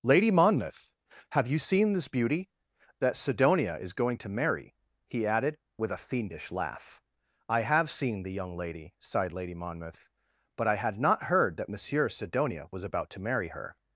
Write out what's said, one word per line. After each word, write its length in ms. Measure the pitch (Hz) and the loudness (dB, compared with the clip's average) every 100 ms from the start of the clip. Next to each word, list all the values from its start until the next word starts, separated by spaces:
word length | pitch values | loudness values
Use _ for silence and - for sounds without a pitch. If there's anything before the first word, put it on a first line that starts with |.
'Lady 280 | 120 156 220 | 8 6 8
Monmouth, 640 | 185 185 170 80 - - _ _ - _ | 6 6 4 -2 -8 -20 _ _ -20 _
have 140 | 147 120 | 0 2
you 120 | 151 | 0
seen 340 | - 190 214 | 2 2 4
this 140 | 190 - | 2 -2
beauty, 420 | 127 117 160 190 _ _ _ _ _ | 0 0 0 -4 _ _ _ _ _
that 180 | 127 | 0
Sidonia 640 | - - 113 135 180 101 80 | 0 -2 4 4 4 0 -4
is 160 | 92 | -6
going 240 | 107 120 120 | -2 -2 -2
to 100 | 101 | -4
marry?' 440 | 101 151 82 55 _ _ _ _ | -2 -2 -2 -8 _ _ _ _
he 200 | 117 107 | -2 0
added, 320 | 110 135 151 _ - | 2 0 -4 _ -6
with 140 | 110 | -4
a 40 | - | -4
fiendish 540 | - 127 104 80 - | -4 -4 -4 -8 -6
laugh. 520 | 90 80 - - - _ _ _ _ - | -4 -4 -8 -16 -20 _ _ _ _ -2
'I 140 | 117 | 0
have 300 | 113 156 160 | 2 2 2
seen 320 | - 131 101 | -2 -2 -2
the 80 | 92 | -6
young 240 | 95 92 87 | -6 -6 -6
lady,' 380 | 85 82 78 _ | -6 -8 -14 _
sighed 340 | - 107 92 | -4 -2 -2
Lady 220 | 92 90 | -4 -8
Monmouth; 560 | 85 87 85 82 - - _ _ _ _ | -8 -8 -8 -10 -14 -20 _ _ _ _
'but 120 | - 110 | -2 0
I 60 | 104 | 2
had 220 | 113 101 | 0 2
not 260 | 147 214 | 2 2
heard 320 | - 185 113 82 | 2 2 2 0
that 120 | 98 | -8
Monsieur 400 | 101 - 147 127 | -8 -4 -2 -2
Sidonia 580 | - 98 123 143 82 73 | -4 -4 -2 -2 -4 -8
was 120 | 92 | -8
about 280 | 95 90 78 | -4 -4 -4
to 80 | - | -6
marry 300 | 101 127 87 | -4 -2 -4
her. 260 | - 50 - _ | -8 -12 -14 _